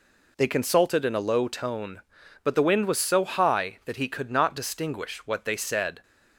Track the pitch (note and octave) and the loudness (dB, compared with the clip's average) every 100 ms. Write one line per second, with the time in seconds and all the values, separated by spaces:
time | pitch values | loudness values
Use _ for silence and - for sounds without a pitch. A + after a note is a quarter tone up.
0 | _ _ _ - C3 C#3 B2 F3 F3 D#3+ | _ _ _ -2 0 0 4 4 4 2
1 | C3+ A2 G#2 A#2 B2 - B2+ A2+ G#2 F2+ | 0 0 2 0 0 -4 -6 -6 -8 -12
2 | _ _ - - - C#3 D3+ G3+ G3+ E3 | _ _ -20 -4 0 2 4 4 2 -2
3 | - F#3 F#3 - F3+ A2 F#2+ - - B2 | 2 0 0 2 2 2 -2 -8 -12 -6
4 | C3 - B2 C3 D#3+ C#3+ - - D#3+ C3+ | -6 -6 -2 0 0 -2 -8 -6 -6 -6
5 | E2 - - G#2+ - G#2+ - G#2+ F2+ E2 | -8 -10 -4 -4 -2 -4 -2 -2 -2 -6
6 | _ _ _ | _ _ _